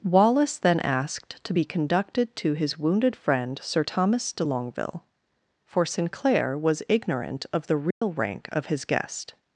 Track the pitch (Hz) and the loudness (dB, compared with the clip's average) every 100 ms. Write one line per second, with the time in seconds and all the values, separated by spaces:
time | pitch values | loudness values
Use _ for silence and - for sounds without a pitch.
0 | 185 185 220 262 294 - 175 170 - 131 | 6 6 8 6 2 2 2 2 2 -2
1 | 135 - _ - - 175 156 175 147 175 | -2 -8 _ -16 -2 -2 0 -2 0 0
2 | 202 - 240 - 156 147 151 156 151 196 | 0 -2 -2 -2 -2 0 -2 0 0 2
3 | 254 - - 131 123 135 - 165 147 - | 2 0 0 0 0 -6 -2 -2 0 0
4 | 185 233 - - 156 127 123 - 53 - | 0 0 -2 -4 -2 -2 -4 -6 -8 -8
5 | _ _ _ _ _ _ _ 185 165 - | _ _ _ _ _ _ _ -2 0 0
6 | 170 - 269 190 123 143 156 156 - 226 | -4 -2 2 2 0 0 0 0 0 0
7 | 220 131 76 139 - 175 - 151 151 - | 0 -4 -4 -8 -4 -6 -2 -2 0 -2
8 | 220 156 107 95 - 156 - 147 - 135 | -4 -2 -4 -4 -6 -6 -2 -4 0 -2
9 | - - - _ _ | -2 -10 -14 _ _